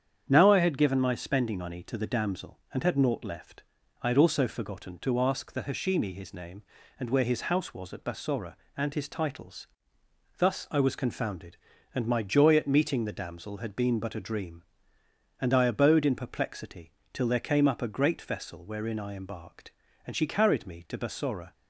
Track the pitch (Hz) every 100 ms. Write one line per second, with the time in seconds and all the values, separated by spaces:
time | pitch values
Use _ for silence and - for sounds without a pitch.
0 | _ _ - 139 196 196 170 139 147 131
1 | 127 120 - 135 117 98 87 87 - 107
2 | 104 117 107 92 85 - _ 135 170 139
3 | 131 117 104 85 - - _ _ _ _
4 | 123 123 160 - 123 - 101 - - 90
5 | 135 123 127 135 - - 107 127 - 185
6 | 104 90 95 92 87 95 _ - - _
7 | 120 131 120 120 - 180 - 98 90 -
8 | - 110 - 135 87 - _ - 143 147
9 | - - 156 - - - - _ _ _
10 | _ _ _ _ 185 - - 147 131 -
11 | 127 - 110 90 87 - _ _ _ 131
12 | 113 120 101 139 151 151 - 143 143 131
13 | 107 92 87 85 107 101 110 101 123 113
14 | 110 110 95 110 90 82 _ _ _ _
15 | _ _ _ _ 127 127 123 107 143 160
16 | 147 123 120 - 139 - 107 90 82 _
17 | _ - 123 123 - 147 143 120 117 101
18 | 147 170 - 107 - 85 87 107 110 110
19 | 101 98 95 90 85 - - _ _ _
20 | - 117 151 - 214 135 95 85 - 123
21 | 117 - 139 98 85 _